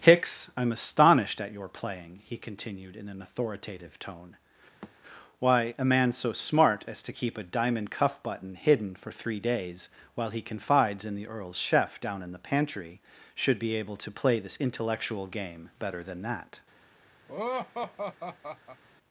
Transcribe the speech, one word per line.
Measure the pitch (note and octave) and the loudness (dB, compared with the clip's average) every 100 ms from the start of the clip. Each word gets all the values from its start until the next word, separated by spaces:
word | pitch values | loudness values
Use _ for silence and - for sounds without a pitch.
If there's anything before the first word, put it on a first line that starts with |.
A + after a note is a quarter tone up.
"Hicks, | - E3+ - - - - | 10 10 6 -6 -8 -2
I'm | A#2+ | 0
astonished | A2+ - - D#3 D3 G2+ - | 0 0 8 8 8 4 -6
at | G2+ | -8
your | G2+ F#2+ | -8 -12
playing," | - A2+ F#2 E2+ F#2 | -8 -6 -6 -12 -18
he | - | -12
continued | A#2 - G2+ A2+ F#2+ F#2+ | -10 -10 -10 -10 -10 -12
in | G2+ G2+ | -12 -12
an | F#2+ | -12
authoritative | F#2 - A2+ G2+ - F#2 F2 - | -10 -6 -6 -6 -10 -12 -14 -14
tone; | - F2 F2 G2+ _ _ - _ - _ - - - _ | -12 -12 -16 -20 _ _ -20 _ -20 _ -20 -20 -20 _
"why, | B2+ B2 A#2 A#2+ | 4 4 4 0
a | |
man | C3 C3 B2+ | 2 4 4
so | A#2+ B2 | 2 -2
smart | - - D#3 C#3 G#2 - | -4 0 6 6 6 -4
as | G#2+ | -10
to | - | -10
keep | - A#2+ A2 | -4 -4 -4
a | F#2 | -4
diamond | A#2 A#2+ A#2 G#2 | 0 0 0 -4
cuff | - D3 - | 0 0 0
button | A#2 G2 F#2+ | -8 -6 -10
hidden | F#2 - C#3 G2+ F#2 | -2 4 4 4 -8
for | G#2+ | -14
three | - A2+ G#2+ | -8 -6 -2
days | A#2 A#2+ F2+ F2+ - - - | -2 -2 -4 -8 -12 -14 -12
while | - A2+ | -6 -4
he | A2+ | -4
confides | - G#2 - C#3+ A2+ G2+ G#2+ | -8 -10 4 6 6 0 -6
in | |
the | G2+ G#2 | -6 -8
Earl's | A2 F#2 F2+ | -10 -8 -6
chef | - D3+ F#2+ - | 2 4 2 -4
down | A2+ G2 | -6 -6
in | F2+ | -8
the | F2+ | -12
pantry | - C#3 D3 G#2 E2 F2+ _ - - | -2 0 0 -4 -10 -16 _ -20 -18
should | - - A2+ | -4 0 0
be | A#2 A2 | 0 -2
able | G#2+ G2+ | -4 -10
to | - | -10
play | - C#3 A2+ | 0 2 2
this | F#2+ - | -2 -4
intellectual | C3+ - A2+ A2 - G#2+ F#2+ | -4 -2 -2 -2 -4 -6 -6
game | G#2 F#2 E2+ E2+ _ | -8 -8 -12 -18 _
better | G2+ F2 | -6 -6
than | F2 F2+ | -8 -8
that!" | G#2 G#2 - - _ _ _ _ _ _ - C#3+ A#3 B3+ - A#3+ G#3+ - G3+ - - - D3 D3 - C3 _ _ _ | -6 -8 -10 -20 _ _ _ _ _ _ -14 -8 -6 -6 -8 -10 -10 -8 -10 -8 -14 -12 -16 -16 -18 -20 _ _ _